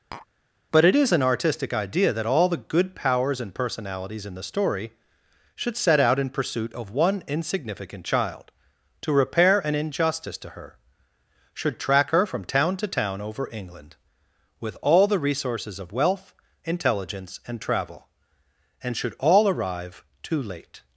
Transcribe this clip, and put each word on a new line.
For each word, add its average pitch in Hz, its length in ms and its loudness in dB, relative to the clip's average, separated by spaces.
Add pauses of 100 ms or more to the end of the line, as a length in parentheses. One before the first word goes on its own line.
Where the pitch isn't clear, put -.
(720)
But 156 140 8
it 196 100 6
is 285 160 4
an 151 120 4
artistic 127 520 0
idea 117 400 0
that 107 120 -2
all 151 220 4
the 156 160 -2
good 185 300 0
powers 127 460 0
and 104 140 -8
personalities 98 720 -6
in 92 100 -8
the 92 80 -8
story 117 480 -2 (640)
should 240 200 -4
set 151 240 4
out 127 200 4
in 139 100 -2
pursuit 117 440 -4
of 110 180 -8
one 175 360 0
insignificant 120 800 -6
child, 113 460 -2 (500)
to 156 100 -2
repair 175 480 6
an 151 160 0
injustice 156 640 -2
to 85 120 -12
her, 78 280 -14 (760)
should - 260 -4
track 139 320 4
her 185 140 4
from 104 180 -6
town 165 340 0
to 208 100 -4
town 101 320 -2
over 110 320 -6
England 87 440 -10 (640)
with 107 220 -6
all 180 260 6
the 196 120 0
resources 120 600 -4
of 90 140 -12
wealth, 160 420 -2 (300)
intelligence, 101 840 -6
and 117 140 -8
travel, 90 480 -4 (760)
and 123 140 -4
should 113 240 -6
all 190 280 6
arrive 92 560 -4 (180)
too 151 200 -2
late. 95 400 -10 (140)